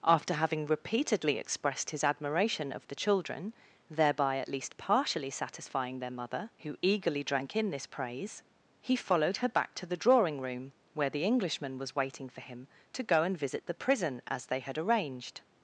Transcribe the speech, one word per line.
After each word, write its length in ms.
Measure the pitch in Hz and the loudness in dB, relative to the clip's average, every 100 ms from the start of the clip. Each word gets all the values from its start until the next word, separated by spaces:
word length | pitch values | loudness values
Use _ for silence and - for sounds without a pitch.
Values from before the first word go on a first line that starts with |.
After 300 | - 165 - | 6 4 4
having 320 | 151 160 156 | 0 0 0
repeatedly 720 | 151 156 - 226 294 220 151 117 | 0 -2 0 -2 0 0 2 -2
expressed 540 | - - 143 135 - | -4 -2 -2 -2 -8
his 120 | 151 | 0
admiration 720 | 147 147 147 156 220 - 143 | 0 0 -2 0 0 0 -4
of 140 | 120 - | -6 -10
the 80 | |
children, 580 | - - 196 165 120 190 - - _ _ | -4 2 2 0 -8 -8 -12 -20 _ _
thereby 500 | 151 151 143 139 135 | 4 4 4 2 2
at 120 | 135 | -2
least 280 | 139 - - | -6 -6 -10
partially 520 | - 226 285 160 135 | 2 2 2 -4 -6
satisfying 720 | - 135 - - 139 127 131 | -6 -6 -8 -6 -4 -4 -4
their 100 | 123 | -6
mother, 400 | 123 123 135 220 _ | -6 -6 -6 -6 _
who 160 | 156 - | -10 0
eagerly 420 | 185 208 170 143 | 2 2 0 -2
drank 320 | 139 139 139 | 0 -2 0
in 140 | 220 214 | -2 0
this 160 | 143 | -2
praise, 560 | - - 123 123 202 - _ _ _ _ | -6 -6 -4 -4 -8 -10 _ _ _ _
he 140 | - | 0
followed 420 | 254 - 175 156 196 | 0 4 4 4 2
her 120 | 247 | 0
back 260 | 160 - | 0 -2
to 100 | - | -8
the 120 | 165 175 | -6 2
drawing 440 | 240 254 175 143 | 6 6 6 0
room, 320 | 131 123 135 _ _ | -4 -6 -8 _ _
where 160 | 151 139 | 0 0
the 160 | 143 180 | 2 2
Englishman 520 | 247 180 - 139 131 | 2 0 -2 -6 -6
was 180 | 131 - | -4 -2
waiting 340 | 135 - 131 | -2 -4 -12
for 120 | - | -12
him 260 | - 123 131 - _ | -14 -14 -14 -20 _
to 100 | - | -8
go 200 | 233 165 | 2 4
and 140 | 170 180 | 4 0
visit 280 | 135 151 - | -2 -2 -6
the 80 | |
prison, 480 | 170 - 269 165 123 - | -2 2 2 2 -2 -6
as 200 | 131 - | -6 -2
they 140 | 135 | -4
had 180 | 131 135 | -2 -4
arranged. 640 | 180 233 151 127 - - _ _ | 2 2 2 -6 -10 -16 _ _